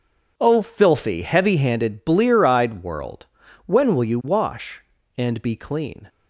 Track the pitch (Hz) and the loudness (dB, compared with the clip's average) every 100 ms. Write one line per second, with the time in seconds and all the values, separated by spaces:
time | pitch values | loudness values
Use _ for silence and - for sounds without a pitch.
0 | _ _ _ _ 240 233 202 - 196 143 | _ _ _ _ 2 2 0 2 4 4
1 | 113 85 - 170 196 170 135 117 113 104 | 0 -6 0 2 2 2 2 0 -2 -4
2 | - 170 240 233 151 123 120 101 87 78 | 0 2 4 4 4 2 0 -4 -10 -8
3 | 65 - - _ _ - - 208 277 143 | -10 -14 -20 _ _ -20 -4 -2 0 0
4 | 113 120 131 202 147 - - - _ _ | 0 -4 -2 -4 -4 -8 -16 -18 _ _
5 | _ - 123 113 120 113 - 151 143 - | _ -6 -4 -4 -6 -8 -8 -8 -8 -12
6 | 101 _ | -20 _